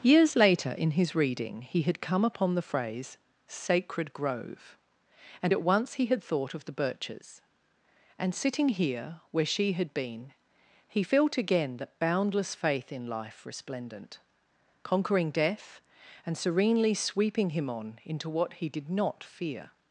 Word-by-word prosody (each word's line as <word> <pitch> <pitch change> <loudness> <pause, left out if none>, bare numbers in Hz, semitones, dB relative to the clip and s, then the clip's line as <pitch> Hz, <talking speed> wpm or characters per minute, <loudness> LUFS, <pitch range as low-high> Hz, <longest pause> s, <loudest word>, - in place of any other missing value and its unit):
Years 310 +5 +9
later 185 - +6
in 160 +5 0
his 175 0 +2
reading 125 -8 -1
he 165 +7 -1
had 175 +2 -1
come 185 +5 +2
upon 190 -6 +1
the 175 - 0
phrase, 125 -4 -5 0.3
"sacred 175 -3 -1
grove," 135 -5 -6 0.7
and 180 +2 +4
at 195 - +4
once 200 +10 +2
he 260 -2 +2
had 250 -4 +1
thought 145 -2 -3
of 155 - -9
the - - -10
birches. 135 -2 -5 0.8
And 185 0 -1
sitting 275 +6 +1
here 160 - -2
where 160 -1 +2
she 200 +5 +1
had 175 -5 -3
been, 125 -1 -6 0.5
he 210 -2 0
felt 275 - +3
again 160 - +1
that - - -11
boundless 195 +4 +1
faith 140 -4 -1
in 125 -3 -8
life 110 -1 -8
resplendent, 120 -6 -10 0.6
conquering 185 -3 +1
death, 160 +7 -1 0.5
and 165 -1 -3
serenely 215 +6 +3
sweeping 205 0 +1
him 150 -5 -2
on 110 -1 -9
into 160 0 -6
what 170 +2 -1
he 170 -2 -5
did 155 +1 -8
not 200 +1 -1
fear. 150 -9 -8
170 Hz, 155 wpm, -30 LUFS, 140-195 Hz, 0.8 s, Years